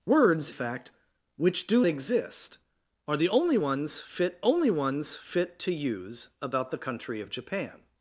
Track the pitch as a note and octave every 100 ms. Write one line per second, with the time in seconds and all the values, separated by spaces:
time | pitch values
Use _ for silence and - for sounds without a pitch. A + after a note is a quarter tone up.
0 | - D4+ A3+ D#3+ D3 - B2 B2+ - _
1 | _ _ _ - F3 F3+ - A#3 F#3 D3
2 | C3 A#3+ F2 - - - _ _ _ _
3 | - D3 E3+ A3+ F4 B3+ C#3+ C3+ D3 -
4 | - - F3 - A3 E4+ D4 D#3+ C3+ C#3
5 | D3 - - F3 F3 - - E3 C#3+ G2+
6 | F#2 A#2+ - _ C#3 C3 B2+ C#3 C3+ A#2
7 | - A2 G2 - - G3 A#2+ - _ _